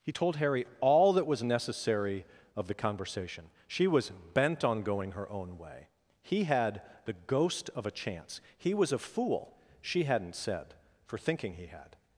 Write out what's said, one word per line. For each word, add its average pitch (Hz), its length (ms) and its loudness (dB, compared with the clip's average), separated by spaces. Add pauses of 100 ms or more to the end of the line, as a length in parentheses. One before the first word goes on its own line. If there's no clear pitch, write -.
He - 80 -4
told 170 280 0
Harry 139 280 2 (160)
all 160 320 8
that 180 140 4
was 131 160 0
necessary 107 800 0 (300)
of 98 120 -4
the 98 80 -2
conversation 92 760 -4 (160)
she 180 200 2
was 156 240 4 (220)
bent 151 320 2
on 110 180 2
going 98 300 -2
her 101 180 -8
own 90 260 -8
way, 78 320 -16 (320)
he 196 240 0
had 117 360 0 (240)
the 113 80 -6
ghost 135 640 -2
of 107 120 -6
a 104 40 -2
chance - 500 -10 (160)
he 185 180 -2
was 170 180 2
a 120 60 0
fool, - 580 -4 (240)
she - 220 0
hadn't 110 320 0
said, 85 400 -6 (300)
for - 120 -8
thinking 120 380 -4
he 87 120 -14
had. 80 300 -18 (220)